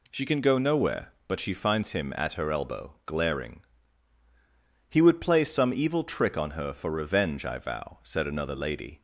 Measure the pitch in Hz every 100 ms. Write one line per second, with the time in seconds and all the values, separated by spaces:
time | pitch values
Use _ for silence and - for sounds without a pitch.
0 | _ - 131 151 135 131 135 151 87 -
1 | - _ - 95 - 92 107 107 101 90
2 | 69 - 78 - 78 76 65 53 - -
3 | - 78 82 71 58 - _ _ _ _
4 | _ _ _ _ _ _ _ _ _ 156
5 | 170 165 - 165 147 - 127 120 151 165
6 | - - 110 82 76 78 71 69 85 80
7 | 76 95 95 71 62 62 64 57 - -
8 | - 82 73 73 69 67 73 73 52 80